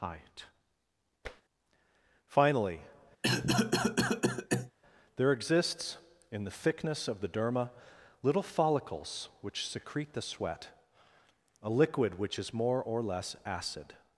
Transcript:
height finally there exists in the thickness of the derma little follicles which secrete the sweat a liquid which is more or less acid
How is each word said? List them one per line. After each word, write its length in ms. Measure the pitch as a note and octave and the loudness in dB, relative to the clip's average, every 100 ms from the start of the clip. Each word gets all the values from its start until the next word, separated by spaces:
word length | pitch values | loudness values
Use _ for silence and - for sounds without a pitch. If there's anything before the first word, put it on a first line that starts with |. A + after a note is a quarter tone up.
height 440 | F#2 D#2+ - - - _ _ _ _ _ _ _ - - _ _ _ _ _ _ _ _ _ | -8 -10 -14 -20 -20 _ _ _ _ _ _ _ -18 -18 _ _ _ _ _ _ _ _ _
finally 560 | - C#3+ C#3 G2+ D#2+ D2 - - _ - - B2+ - A3+ - - - A3 A3+ - - - - - _ - - _ - | 6 6 6 0 -2 -12 -20 -20 _ 0 0 2 2 4 2 2 2 0 0 0 -2 -4 -4 -4 _ -20 -20 _ 0
there 140 | C3 | 2
exists 680 | B2+ A2 E3 E3+ - - - - - _ | 2 4 4 4 -4 -8 -10 -18 -20 _
in 140 | G#2+ G2 | -6 -6
the 40 | |
thickness 580 | - - - D#3+ D3+ - | 0 0 2 -4 -2 -4
of 140 | G2+ | -4
the 60 | F#2+ | -2
derma 420 | A2 A2+ B2 B2 - - - - _ | 0 2 2 -2 -6 -20 -20 -20 _
little 180 | C3 E3 | 2 2
follicles 880 | F#3+ - D#3 C#3+ - D#2+ - - - - | 0 2 4 4 0 -10 -8 -10 -12 -10
which 260 | G2+ - - | -8 -6 -6
secrete 460 | - - D3 D3 | -8 -6 -8 -6
the 80 | A#2+ | -8
sweat 480 | - - F#2 D#2 - - _ _ - _ _ _ _ _ | -8 -4 -4 -4 -10 -20 _ _ -20 _ _ _ _ _
a 80 | A2 | -2
liquid 480 | A#2 D#3 D3 A2 F2+ | 4 4 4 0 0
which 220 | G2+ - | -4 -4
is 140 | F#2+ | -6
more 280 | A2+ A#2+ B2+ | -2 0 0
or 220 | A#2 A2+ | -2 -2
less 320 | A2 F2+ - - | -2 -4 -6 -10
acid 500 | G#2 F2 - D#2+ D2 - _ | -8 -6 -6 -10 -14 -20 _